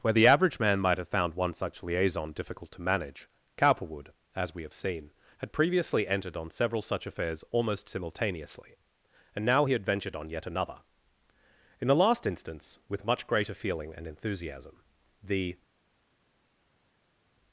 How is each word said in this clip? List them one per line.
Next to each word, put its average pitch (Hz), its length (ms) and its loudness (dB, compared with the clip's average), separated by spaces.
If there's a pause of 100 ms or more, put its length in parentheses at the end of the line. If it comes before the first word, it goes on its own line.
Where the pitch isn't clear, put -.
Where 113 120 2
the 110 140 10
average 143 320 6
man 101 200 4
might 92 180 4
have 90 120 -8
found 87 260 2
one 90 180 0
such - 300 -6
liaison 87 480 2
difficult - 400 -10
to - 100 -14
manage, 87 480 -2 (280)
Cowperwood, 80 520 2 (260)
as 90 200 -4
we 82 80 -6
have 78 100 -12
seen, 82 380 -6 (260)
had - 140 -10
previously 156 560 0
entered 92 300 -4
on 82 120 -6
several 113 320 -2
such - 240 -4
affairs 85 460 -4
almost 113 360 0
simultaneously; 87 880 -6 (600)
and 104 80 -4
now 131 220 4
he 135 100 2
had 101 140 0
ventured 101 280 -2
on 80 140 -8
yet 80 160 -6
another; 90 360 -4 (1000)
in 120 60 -2
the 139 80 6
last 202 320 4
instance 82 500 -6 (120)
with 101 180 -4
much 117 200 0
greater 107 280 0
feeling 82 400 -4
and 82 120 -10
enthusiasm. 78 760 -8 (400)
The 95 340 -2 (2000)